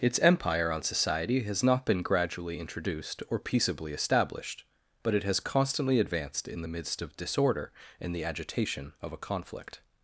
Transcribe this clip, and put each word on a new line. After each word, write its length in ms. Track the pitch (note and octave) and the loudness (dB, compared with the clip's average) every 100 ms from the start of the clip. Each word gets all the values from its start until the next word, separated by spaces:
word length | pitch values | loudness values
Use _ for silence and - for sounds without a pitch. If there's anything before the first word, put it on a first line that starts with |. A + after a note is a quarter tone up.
Its 160 | B2 - | 2 6
empire 520 | E3+ F3+ E2+ E2 E2 | 6 6 2 2 2
on 100 | D#2+ | 0
society 600 | - - - D#2+ F2 C3 | -2 -2 0 0 2 0
has 180 | G#2 G2+ | 0 2
not 240 | B2+ B2+ | 4 4
been 160 | B2 F#2+ | 2 0
gradually 580 | F2 F#2 F2 - F2 D#2+ | 4 2 2 -2 -6 -6
introduced 640 | E2+ - E2+ D#2 - - - | -6 -4 -2 -4 -6 -10 -4
or 80 | A2 | -4
peaceably 560 | - B2 - E2 D#2 | 0 0 2 -2 -6
established, 720 | D2 - B2+ A2 - - - _ _ _ _ | -4 2 2 2 -4 -10 -12 _ _ _ _
but 100 | A2 | 0
it 100 | G#2 | 2
has 160 | G2 F#2+ | 2 0
constantly 600 | - C3+ C3+ - C3 B2+ | 2 2 2 0 2 4
advanced 480 | G2+ E2+ C#2+ - - | 4 0 -2 -6 -6
in 160 | F2 | -6
the 40 | E2 | -4
midst 360 | E2 D#2+ - | -6 -6 -6
of 160 | E2 - | -6 -6
disorder 520 | F2 - C#3 F2+ - - - - | -4 2 2 2 -4 -12 -20 -8
and 160 | F2 E2+ | -4 -2
the 80 | |
agitation 720 | D#2+ E2 E2 - A2 - C#2+ _ | -2 -4 -4 -2 -2 -2 -8 _
of 100 | E2+ | -8
a 60 | D#2 | -8
conflict. 640 | - F#2+ - - - - _ _ | -4 -6 -4 -10 -10 -16 _ _